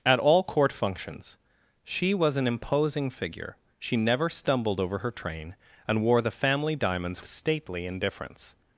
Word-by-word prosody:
At 130 -1 +7
all 160 +8 +7
court 145 -6 +2
functions 95 -3 -6 0.5
she 185 +2 0
was 155 -7 +2
an 130 -2 +1
imposing 140 +4 0
figure, 95 -10 -8 0.2
she 125 - -1
never 120 +9 +2
stumbled 120 - +1
over 95 +1 -2
her 120 - -4
train 85 -4 -9 0.3
and 110 0 +1
wore 120 +1 +5
the 115 -1 -1
family 140 +6 +1
diamonds 90 - -2
stately 150 - -3
indifference. 95 +2 -5
120 Hz, 150 wpm, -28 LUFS, 95-145 Hz, 0.5 s, At